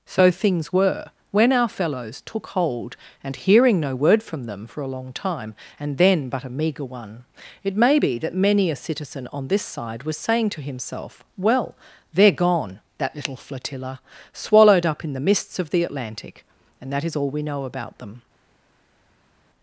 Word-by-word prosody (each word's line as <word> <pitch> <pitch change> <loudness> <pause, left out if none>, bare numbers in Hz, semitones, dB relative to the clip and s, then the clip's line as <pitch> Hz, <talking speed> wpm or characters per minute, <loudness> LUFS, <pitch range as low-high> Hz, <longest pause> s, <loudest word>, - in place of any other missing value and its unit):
So 185 -1 +5
things 175 -4 -1
were 190 +1 +2 0.2
when 225 +6 +5
our 240 -2 +3
fellows 135 - -5
took 220 - -7
hold, 130 - -3 0.3
and 135 0 -6
hearing 220 +1 +6
no 140 -4 -2
word 155 - +5
from 155 - -9
them 105 +1 -9
for 145 - -10
a 135 - -5
long 130 -1 -8
time 130 - -5 0.3
and 145 -1 -5
then 180 -7 +5
but 130 +1 -5
a 130 - -9
meagre 150 +2 -3
one, 120 -2 -12 0.4
it 195 0 -3
may 250 +7 +6
be 130 - +2
that 160 +6 -5
many 195 -1 +3
a 150 - -2
citizen 140 -2 -7
on 140 -2 -7
this 205 +1 +1
side 115 -3 -8
was 155 0 -4
saying 225 -1 +1
to 160 -7 -8
himself: 135 -2 -9
"Well, 225 +5 +1 0.4
they're 200 +4 +8
gone, 165 - 0 0.2
that 135 -3 -3
little 140 -2 -6
flotilla, 130 0 -9 0.3
swallowed 210 -5 +6
up 155 +1 -3
in 150 -3 -5
the 130 +1 -5
mists 195 0 +1
of 165 -5 -3
the 170 0 +2
Atlantic, 120 -9 -8 0.4
and 135 +1 -9
that 140 +2 -2
is 165 -2 -4
all 140 -1 -1
we 150 +2 -4
know 145 -2 -4
about 130 -2 -9
them. 115 +4 -14
150 Hz, 185 wpm, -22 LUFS, 130-190 Hz, 0.4 s, they're